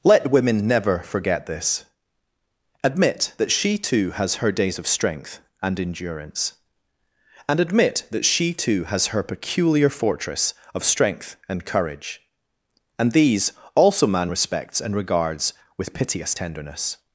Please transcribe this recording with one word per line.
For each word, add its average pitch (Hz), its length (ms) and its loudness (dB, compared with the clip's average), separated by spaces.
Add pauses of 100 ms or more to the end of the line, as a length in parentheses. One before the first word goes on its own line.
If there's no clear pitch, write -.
Let 190 280 6
women 120 360 4
never 104 320 2
forget 90 460 -2
this. - 400 -4 (960)
Admit 139 520 0
that 101 160 -2
she, 208 260 0
too, 98 340 0
has 92 240 -2
her 110 160 0
days 95 280 -2
of 85 80 -6
strength - 540 -4 (200)
and 95 160 -2
endurance; 85 760 -6 (960)
and 147 100 2
admit 175 520 2
that 110 120 -2
she, 170 300 0
too, 101 320 0
has 95 220 -2
her 104 160 -2
peculiar 151 680 2
fortress - 640 -2 (200)
of 92 120 -4
strength - 500 0 (140)
and 95 160 -6
courage, 78 560 -4 (760)
and 120 140 2
these 123 400 4 (240)
also 180 320 6
man 87 240 0
respects - 500 -4
and 104 160 -4
regards 85 600 -2 (220)
with - 180 -6
piteous - 400 -4
tenderness. 76 640 -8 (180)